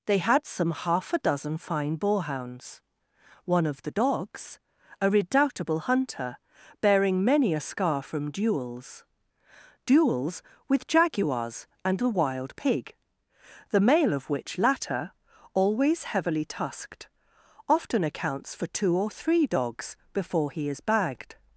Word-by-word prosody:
They 205 -1 +4
had 240 - +3
some 170 -2 -1
half 175 - -2
a 340 - +3
dozen 150 - -1
fine 155 -2 -3
boarhounds, 145 -11 -3 0.6
one 175 -2 +2
of 145 -2 -6
the 150 - -7
dogs, 255 +6 -2 0.4
a 195 0 +3
redoubtable 200 - +2
hunter, 250 - -1 0.4
bearing 195 -2 +4
many 255 - +4
a 155 - -1
scar 155 -2 -1
from 145 +1 -5
duels 135 - -4 0.8
duels 250 - +3 0.3
with 275 0 +1
jaguars 175 - +1 0.2
and 190 0 +1
the 250 +3 +1
wild 135 - -1
pig, 275 -3 -1 0.8
the 200 - +4
male 280 +8 +5
of 140 +1 -4
which 145 +4 -4
latter, 270 +8 0 0.4
always 245 - +2
heavily 170 -6 -1
tusked, - - -8 0.6
often 270 - +2
accounts 140 -2 -4
for 170 - -5
two 180 -2 +1
or 205 +3 0
three 325 +4 +2
dogs 120 - -3 0.2
before 165 -6 -1
he 150 -4 -4
is 140 -1 -5
bagged. 200 - -1
180 Hz, 130 wpm, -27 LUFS, 150-230 Hz, 0.8 s, male